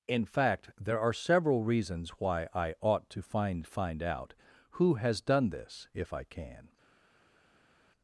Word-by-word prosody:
In 120 Hz, -2 st, +1 dB
fact, 115 Hz, -3 st, +1 dB
there 110 Hz, +2 st, -1 dB
are 115 Hz, +1 st, +2 dB
several 150 Hz, -4 st, +4 dB
reasons 100 Hz, -7 st, -1 dB
why 85 Hz, -4 st, -2 dB
I 85 Hz, -3 st, -2 dB
ought 110 Hz, -1 st, +2 dB
to 100 Hz, -, -8 dB
find 95 Hz, -4 st, -3 dB
find 85 Hz, -6 st, -4 dB
out 85 Hz, 0 st, -4 dB, 0.4 s
who 175 Hz, -2 st, +4 dB
has 115 Hz, -6 st, 0 dB
done 135 Hz, -1 st, +4 dB
this, -, -, -12 dB
if -, -, -6 dB
I -, -, -6 dB
can." -, -, -15 dB
105 Hz, 150 wpm, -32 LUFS, 90-120 Hz, 0.4 s, several